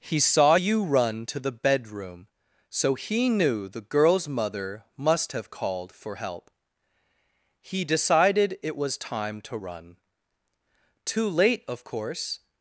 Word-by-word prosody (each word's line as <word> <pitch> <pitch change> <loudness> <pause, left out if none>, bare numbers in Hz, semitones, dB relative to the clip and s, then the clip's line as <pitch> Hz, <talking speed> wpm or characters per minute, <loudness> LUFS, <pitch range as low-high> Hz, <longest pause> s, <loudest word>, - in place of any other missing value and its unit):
"He 160 -3 -2
saw 150 +2 +7
you 205 +5 +3
run 120 - +1
to 145 - -5
the 135 0 -4
bedroom, 105 -7 -3 0.4
so 135 - +2
he 235 - -1
knew 145 - +1
the 105 +4 -11
girl's 155 - +3
mother 105 -5 -5
must 160 +3 +1
have 110 - -7
called 90 -1 -6
for - - -11
help. - - -9 1.1
He 190 -1 -5
decided 185 +6 +4
it 155 0 -5
was 140 -2 -2
time 105 -1 -6
to - - -9
run. 85 -3 -11 1.1
Too 225 0 -1
late, 210 +6 +2
of 125 0 -8
course." 110 - -6
135 Hz, 140 wpm, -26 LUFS, 105-170 Hz, 1.1 s, saw